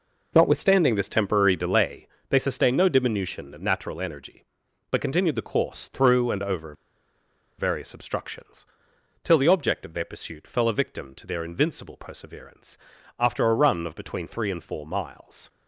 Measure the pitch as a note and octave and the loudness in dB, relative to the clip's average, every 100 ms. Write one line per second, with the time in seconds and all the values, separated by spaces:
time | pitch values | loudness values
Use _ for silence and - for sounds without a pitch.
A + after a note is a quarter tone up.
0 | _ _ _ D#3+ E3 D3 - G3 D3+ G#2 | _ _ _ 4 4 2 4 4 4 2
1 | - - G2+ G#2 G2 F2 F2 G#2+ D#2+ C#2+ | 0 0 2 4 4 2 2 2 2 -4
2 | - _ _ C3+ C#3+ - C3 C3 F#3 C3 | -18 _ _ 0 0 2 2 4 4 4
3 | B2 G#2 F#2 - D#2 D2+ G2 F#2+ - D#2+ | 2 0 -2 -8 -12 -6 -2 -2 -4 -6
4 | F2+ D2 - - _ _ _ _ _ B2+ | -6 -6 -14 -20 _ _ _ _ _ -2
5 | C3+ D#3 F#3+ A2+ - B2 F2+ - - - | 0 0 0 -2 -2 0 0 -4 -10 2
6 | C3 B2+ A#2+ G2+ G2 F2+ D#2 D#2 _ _ | 4 4 2 -2 -2 -4 -6 -16 _ _
7 | _ _ _ _ _ _ F#2 D#2+ C#2+ E2+ | _ _ _ _ _ _ -2 -2 -6 -14
8 | - F#2 - - - - - _ _ _ | -6 -6 -6 -14 -16 -20 -20 _ _ _
9 | _ _ - D#3+ C#3 F#3 A#2+ E2 F2 E2 | _ _ 2 4 6 4 2 -4 -6 -6
10 | E2+ - - D#2 - - A#2 G#2+ - - | -6 -8 -10 -12 -6 0 2 0 -4 -6
11 | C#2 C#2 - F2 E2 F2 D#3+ - - D2 | -10 -14 -6 -4 -4 -2 -2 -2 -12 -14
12 | - D#2 D2+ D#2 C2+ - - - - - | -12 -12 -12 -14 -16 -18 -16 -16 -18 -20
13 | - - A#2+ - A#2 A2+ C#3+ F2+ E2+ D#2+ | -20 -2 -2 2 2 4 4 2 -4 -6
14 | - F#2+ E2 - G#2 F2+ - E2 D2+ F#2+ | -8 -6 -6 -4 -2 -4 -6 -8 -4 -4
15 | D2+ - - - - _ | -6 -12 -20 -18 -18 _